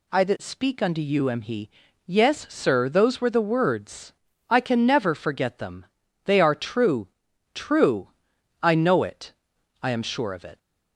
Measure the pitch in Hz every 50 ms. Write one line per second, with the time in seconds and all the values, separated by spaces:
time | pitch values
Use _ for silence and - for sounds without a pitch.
0 | _ _ - 190 190 180 202 - - - - _ 262 269 262 - 214 180 165 160
1 | 156 139 147 139 135 131 120 120 107 113 117 104 104 _ _ _ _ _ _ _
2 | _ - 170 208 220 269 302 - - - - - - 170 135 123 123 135 147 190
3 | 214 254 254 - 247 247 214 240 214 202 233 254 247 156 117 104 101 - - -
4 | - - _ _ _ _ _ _ _ _ 226 254 247 - 254 240 233 247 269 294
5 | 202 180 151 - - 160 139 139 135 120 _ _ 113 92 90 92 92 _ _ _
6 | _ _ _ _ _ - 202 196 175 151 147 - - - - 247 247 196 143 117
7 | 98 _ _ _ _ _ _ _ _ _ _ - - - 294 320 262 156 117 98
8 | 90 _ _ _ _ _ _ _ _ _ _ _ - 170 165 160 160 175 185 165
9 | 113 90 - _ - - _ _ _ _ _ _ _ _ _ _ - 131 123 113
10 | 113 - - - 120 101 95 92 - 85 76 _ _ _ _ _ _ _ _